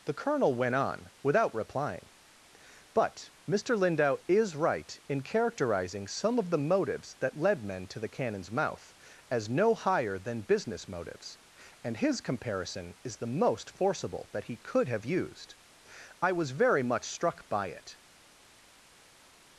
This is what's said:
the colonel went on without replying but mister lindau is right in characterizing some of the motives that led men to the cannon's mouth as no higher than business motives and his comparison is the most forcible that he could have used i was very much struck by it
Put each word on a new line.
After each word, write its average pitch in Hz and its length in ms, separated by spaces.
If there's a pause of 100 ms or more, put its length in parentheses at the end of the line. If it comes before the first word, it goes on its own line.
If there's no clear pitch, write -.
the 151 100
colonel 254 380
went 123 180
on 101 380 (100)
without 160 320
replying 110 580 (800)
but - 380 (140)
mister 202 300
lindau 151 520
is 190 280
right 127 420 (120)
in 139 100
characterizing 107 880
some 240 300
of 180 120
the 170 80
motives 147 640
that 131 160
led 165 260
men 95 260
to - 120
the 107 80
cannon's 101 420
mouth - 440 (360)
as 113 200
no 208 240
higher 135 440
than 110 300
business 151 400
motives - 500 (460)
and 117 140
his 269 240
comparison 95 720 (100)
is 117 140
the 117 160
most 156 420
forcible 131 560
that 107 140
he 120 100
could 240 320
have 110 160
used 135 520 (680)
i 180 100
was 165 200
very 165 300
much 120 220
struck - 460
by 101 160
it - 320 (1600)